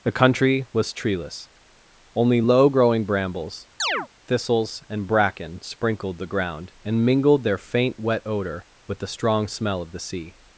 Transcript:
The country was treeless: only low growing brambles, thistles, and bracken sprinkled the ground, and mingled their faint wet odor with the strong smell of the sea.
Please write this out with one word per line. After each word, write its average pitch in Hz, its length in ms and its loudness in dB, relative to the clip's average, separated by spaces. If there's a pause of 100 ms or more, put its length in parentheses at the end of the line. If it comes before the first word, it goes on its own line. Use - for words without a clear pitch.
The 120 80 0
country 131 600 2
was 110 200 0
treeless: 87 540 -6 (680)
only 120 260 4
low 123 300 6
growing 120 340 4
brambles, 92 640 -4 (600)
thistles, 117 640 -2
and 107 160 -4
bracken 92 560 0
sprinkled 104 560 -4
the 92 80 -8
ground, 87 460 -6 (120)
and 113 220 0
mingled 135 380 4
their 104 120 2
faint 123 440 -2
wet 110 260 -2
odor 92 400 -6 (220)
with - 100 -6
the 98 80 -8
strong 107 400 -2
smell 98 340 -4
of 82 120 -10
the 87 80 -10
sea. 87 340 -10 (240)